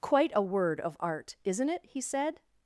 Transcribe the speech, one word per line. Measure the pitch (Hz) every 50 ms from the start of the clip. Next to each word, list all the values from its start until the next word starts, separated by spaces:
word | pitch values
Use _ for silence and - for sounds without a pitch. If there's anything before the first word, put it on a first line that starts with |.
'Quite | - - 294 269 302 330 -
a | 214
word | 202 185 190 196 180 170 156 -
of | - 170 - -
art, | 170 170 160 151 - - - _ _
isn't | 196 185 208 262 294
it?' | 339 359 -
he | - _ 277
said. | 247 - - 269 285 311 320 - _ _ _ _ _